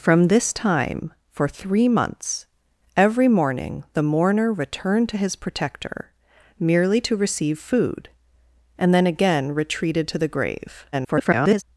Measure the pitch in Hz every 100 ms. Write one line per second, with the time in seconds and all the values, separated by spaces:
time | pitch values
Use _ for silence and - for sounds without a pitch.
0 | - 165 175 220 - - 214 156 - -
1 | 160 _ _ - 143 - 190 202 240 214
2 | 113 - - - - _ _ _ _ -
3 | 202 233 254 208 139 127 78 143 - 160
4 | 151 151 180 208 226 196 139 - 190 208
5 | 233 208 196 - - - 147 - - -
6 | - _ _ _ _ _ 165 170 185 220
7 | - 214 202 - 151 151 - 254 135 -
8 | - _ _ _ _ _ _ - 180 180
9 | 180 160 196 151 135 147 151 - 170 160
10 | 156 165 156 143 90 50 - - - 139
11 | - 151 - 170 147 208 -